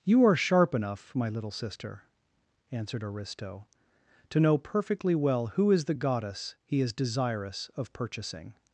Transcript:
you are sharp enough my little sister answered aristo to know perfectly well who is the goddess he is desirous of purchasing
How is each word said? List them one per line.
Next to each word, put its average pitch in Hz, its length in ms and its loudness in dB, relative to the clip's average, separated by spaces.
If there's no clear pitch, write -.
you 240 220 6
are 202 100 8
sharp 180 380 4
enough 104 400 -4
my 120 160 0
little 107 220 -6
sister 101 520 -10
answered 113 320 -6
aristo 101 640 -10
to 160 100 0
know 156 180 4
perfectly 202 560 -2
well 135 340 0
who 202 240 2
is 170 140 4
the 170 80 -2
goddess 120 720 -4
he 139 160 0
is 123 120 0
desirous 117 840 -4
of 123 160 -8
purchasing 107 640 -10